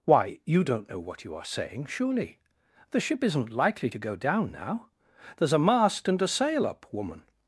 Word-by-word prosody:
"Why, 355 -3 +5
you 175 +3 +4
don't 115 - -2
know 95 - -8
what 90 +1 -11
you - - -11
are - - -11
saying, 135 +9 -6
surely. 255 - -2 0.5
The - - +2
ship 315 -3 -1
isn't 140 - 0
likely 135 - +1
to - - -10
go 105 -2 -5
down 215 - 0
now! 225 +3 -7 0.5
There's 160 -1 +2
a 160 - +6
mast 210 +4 +4
and 185 0 +2
a 190 - +4
sail 280 - +2
up, - - -7
woman!" - - -8
185 Hz, 200 wpm, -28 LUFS, -, 0.5 s, a